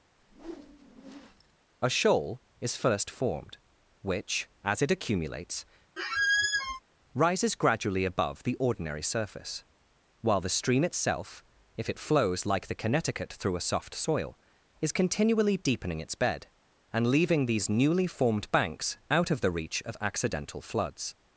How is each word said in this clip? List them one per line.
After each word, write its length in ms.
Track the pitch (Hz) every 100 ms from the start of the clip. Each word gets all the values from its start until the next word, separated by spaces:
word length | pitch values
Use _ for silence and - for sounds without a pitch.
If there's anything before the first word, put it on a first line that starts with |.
| _ _ _ 262 320 294 - - - - - - - _ _ _ _ _
A 80 | 127
shoal 500 | - 214 131 73 117 _ _
is 160 | 123 -
first 320 | 139 101 -
formed, 480 | - 127 76 - - _ _ _ _
which, 460 | 98 92 - - - _
as 180 | 101 104
it 100 | 143
accumulates, 760 | 92 - 95 78 64 - - - _ _ - - 831 807 784 831 - 1047 1077 _ _ _
rises 420 | 123 165 185 233
gradually 520 | - 143 113 110 95 92
above 360 | 92 78 71
the 120 | -
ordinary 480 | - 131 113 80 76
surface, 640 | - 117 107 - - - _ _ _ _ _ _
while 180 | 110 98
the 80 | 87
stream 340 | - - 127
itself, 640 | 170 - 120 80 - - _ _ _ -
if 140 | -
it 80 | -
flows 480 | - 151 104 90 101
like 220 | 98 -
the 60 |
Connecticut 600 | - 110 143 151 - 90
through 220 | - 104 87
a 100 | -
soft 260 | 95 -
soil, 460 | - - 147 67 - _ _ _ _
is 120 | 156
continually 640 | - 180 - 220 220 208 190
deepening 420 | - 120 92 80
its 140 | -
bed, 340 | - 120 73 - _ _ _ _
and 160 | 113 117
leaving 380 | 143 175 160 123
these 220 | 113 101
newly 380 | 107 143 180 185
formed 440 | - 123 107 -
banks 440 | 160 95 76 - - _
out 220 | 151 175
of 80 | 139
the 100 | 98
reach 320 | 85 80 -
of 140 | - -
accidental 600 | 104 - 117 80 71 -
floods. 560 | - 110 82 - - - _